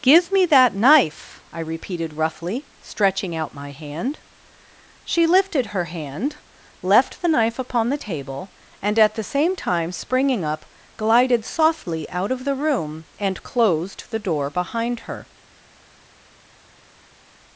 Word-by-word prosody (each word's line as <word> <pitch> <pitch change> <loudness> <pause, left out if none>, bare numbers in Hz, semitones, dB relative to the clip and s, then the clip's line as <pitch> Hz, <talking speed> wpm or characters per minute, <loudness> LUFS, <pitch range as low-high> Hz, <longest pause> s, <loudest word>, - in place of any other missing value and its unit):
"Give 335 +6 +6
me 385 -2 +4
that 260 -6 +6
knife," 225 - +3
I - - -7
repeated 165 0 -5
roughly, 165 - -3
stretching 195 -3 -1
out 160 -1 -4
my 145 0 -9
hand. 155 - -5 0.9
She 335 -1 +2
lifted 350 - +3
her 195 -4 -2
hand, 170 - -5 0.4
left - - +3
the 350 - +1
knife 230 -7 +2
upon 240 -2 0
the 285 +2 -2
table, 140 -2 -7 0.3
and 210 +2 0
at 215 0 +5
the 220 - -3
same 310 - 0
time, 170 0 -1
springing 255 - 0
up, 155 +1 -4 0.3
glided 235 +1 +3
softly 225 - 0
out 185 +6 -2
of 255 +1 -3
the 280 -1 0
room 160 - -2
and 195 -2 -2
closed 195 -7 0
the 225 - -2
door 155 -9 -2
behind 230 +8 -2
her. - - -9
215 Hz, 135 wpm, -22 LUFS, 165-265 Hz, 0.9 s, Give